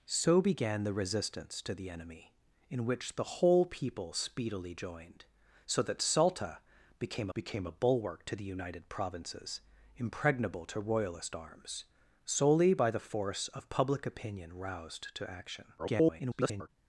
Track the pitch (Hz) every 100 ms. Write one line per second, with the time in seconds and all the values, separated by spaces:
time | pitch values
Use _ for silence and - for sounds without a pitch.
0 | - - - 180 190 170 113 104 104 101
1 | 92 104 - - 76 - - 98 92 85
2 | 82 82 - _ _ _ _ 127 117 123
3 | - - 113 - 175 180 175 - 127 -
4 | 85 - - - 113 101 90 87 95 82
5 | 85 - - _ _ _ - - 117 -
6 | - - 175 - 90 76 _ - _ _
7 | 120 - 101 - - 107 85 82 123 127
8 | 101 80 - 101 98 92 90 87 - -
9 | 92 87 82 - - - _ - - -
10 | 117 - 147 131 104 92 82 110 104 110
11 | 98 85 - 82 80 - - - - _
12 | _ _ - - 143 160 180 185 117 107
13 | - 107 98 95 - 131 - - 135 139
14 | 127 - 113 98 82 90 95 90 80 -
15 | - - 92 90 - - - - - 113
16 | 160 - 127 - 127 104 87 _